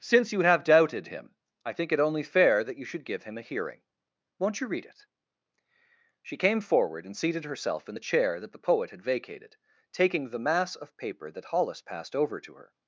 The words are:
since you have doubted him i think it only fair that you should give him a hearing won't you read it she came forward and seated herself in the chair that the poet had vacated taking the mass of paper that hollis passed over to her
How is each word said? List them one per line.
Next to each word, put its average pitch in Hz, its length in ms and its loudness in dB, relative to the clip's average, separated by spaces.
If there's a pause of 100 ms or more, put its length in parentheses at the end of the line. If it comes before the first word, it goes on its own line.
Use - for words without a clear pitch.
since 240 300 4
you 202 60 0
have 175 240 6
doubted 151 440 6
him - 280 -14 (280)
i 113 100 -6
think 165 180 -4
it 151 80 2
only 151 240 0
fair 127 400 4
that 120 120 -8
you 131 100 -12
should - 200 -10
give 95 200 -6
him 107 120 -10
a 113 100 -14
hearing 82 360 -8 (560)
won't 208 200 -2
you 269 60 -4
read 190 180 -6
it - 220 -20 (1200)
she - 180 -10
came 214 180 2
forward 90 460 0
and 98 100 -12
seated 165 300 -4
herself 98 420 -6
in 107 100 -12
the - 120 -12
chair 107 320 0
that 104 140 -14
the - 100 -20
poet 113 280 0
had 92 120 -18
vacated 120 540 -6 (340)
taking 175 400 0
the 117 80 -8
mass 170 380 -2
of - 220 -16
paper 85 340 -8
that 90 140 -12
hollis 156 360 -2
passed 85 320 -12
over 131 240 -2
to 71 160 -16
her 67 200 -20 (120)